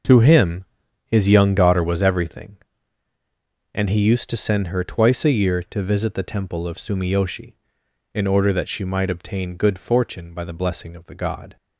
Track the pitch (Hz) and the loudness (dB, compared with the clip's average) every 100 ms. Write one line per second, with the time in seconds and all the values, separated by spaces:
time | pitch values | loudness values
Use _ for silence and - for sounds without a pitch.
0 | - 127 120 160 90 87 - _ _ _ | 6 6 8 6 4 -2 -12 _ _ _
1 | _ 113 101 101 101 98 90 90 85 85 | _ 2 6 6 6 4 4 4 0 0
2 | 95 90 85 - - 101 _ _ _ _ | 0 0 -4 -8 -18 -20 _ _ _ _
3 | _ _ _ _ _ _ _ 104 101 107 | _ _ _ _ _ _ _ -4 -2 2
4 | 101 120 - 113 - 104 87 92 90 - | 2 2 -2 -6 -2 -2 -2 -4 -4 2
5 | 113 127 156 117 95 90 - 104 92 104 | 2 2 0 0 0 -2 -4 -6 -2 -2
6 | 107 - 87 107 95 85 85 85 - 95 | -2 -6 -6 -6 -6 -6 -6 -8 -6 -4
7 | 92 98 92 - - _ _ _ _ _ | 0 0 -2 -6 -18 _ _ _ _ _
8 | _ 107 98 98 101 90 82 - 92 95 | _ -4 0 2 2 0 -4 -8 -4 -2
9 | 95 87 - 98 90 87 104 98 - 123 | -2 -4 -6 -8 -8 -2 -2 -2 -2 -2
10 | 120 - 85 85 87 85 90 90 85 85 | -2 -8 -12 -10 -10 -4 -4 -4 -12 -16
11 | 82 78 87 - 98 - _ | -18 -8 -6 -6 -12 -20 _